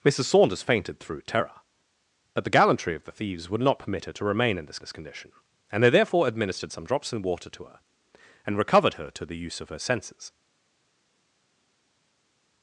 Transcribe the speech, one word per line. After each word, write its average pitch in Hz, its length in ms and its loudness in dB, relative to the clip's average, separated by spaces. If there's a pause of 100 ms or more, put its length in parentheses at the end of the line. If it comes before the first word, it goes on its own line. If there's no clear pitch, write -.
Missus 139 240 2
Saunders 156 360 6
fainted 95 360 0
through 76 220 -10
terror, - 400 -4 (720)
but 104 100 -2
the 110 60 -6
gallantry 135 460 4
of 73 80 -14
the - 80 -16
thieves 87 400 -8
would 110 100 -2
not 131 160 2
permit 92 280 -6
her 80 80 -10
to - 120 -8
remain 104 320 0
in 80 80 -8
this - 140 -16
this - 140 -16
condition, - 400 -16 (400)
and 104 100 2
they 120 80 8
therefore 175 380 4
administered 104 440 -4
some - 140 -12
drops 127 300 -4
in 107 80 -6
water 92 260 -4
to - 160 -18
her, - 140 -20 (680)
and 104 120 -2
recovered 143 360 4
her 73 180 -12
to - 120 -10
the 82 120 -10
use 85 260 -10
of - 80 -14
her 80 80 -10
senses. - 540 -6 (2250)